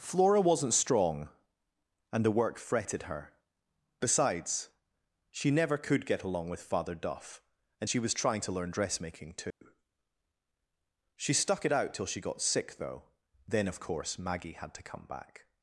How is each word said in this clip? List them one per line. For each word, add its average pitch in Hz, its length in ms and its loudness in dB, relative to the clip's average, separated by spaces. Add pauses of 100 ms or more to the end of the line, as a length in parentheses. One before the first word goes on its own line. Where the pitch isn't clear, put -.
Flora 196 400 6
wasn't 156 320 4
strong, 82 560 2 (800)
and 113 140 2
the 110 60 6
work 107 260 2
fretted - 460 -2
her. 76 320 -8 (640)
Besides, 117 720 2 (600)
she - 220 2
never 147 260 2
could - 300 0
get 98 160 0
along 90 260 -2
with 87 200 -8
Father 87 260 0
Duff, - 460 -8 (380)
and - 100 -4
she - 120 0
was 113 140 -2
trying 113 300 0
to 98 100 -4
learn 90 180 -4
dressmaking, 87 600 -4
too. - 380 -12 (1500)
She - 160 -2
stuck - 320 0
it 147 80 4
out 123 200 2
till 98 140 -4
she - 140 -6
got - 200 -4
sick, - 360 0
though, 65 260 -8 (440)
then 104 200 2
of 90 140 -4
course - 360 -6
Maggie 90 420 -6
had 80 160 -12
to - 140 -16
come - 200 -12
back." - 400 -14 (140)